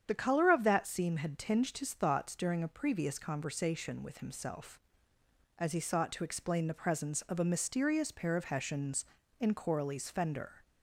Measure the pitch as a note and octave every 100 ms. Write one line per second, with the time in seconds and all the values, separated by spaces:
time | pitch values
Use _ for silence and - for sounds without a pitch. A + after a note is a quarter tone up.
0 | - - B3 C#4 F4+ D#4+ G#3+ G3+ - -
1 | F3 E3 D#3+ C#3+ - A3 C4 - C#4 -
2 | E3 C#3 - - F3+ E3+ E3 - D4 G3+
3 | D3 - - D3+ D#3 - E3+ E3 - B2+
4 | C#3 - B2+ - C3 - - - _ _
5 | _ _ _ _ _ - E3 E3 - E3+
6 | D#3 - E3 - - E3+ D#3+ D#3+ F3+ D#3
7 | D3 D3+ - F3 F3 F3 - B3+ C#4+ D#4
8 | D4+ - E3+ E3+ - C#3 - C#3+ C#3 C3+
9 | - _ _ _ G#3+ G#3+ - D#3 C#3+ C#3
10 | - - E3 C3 - - _ _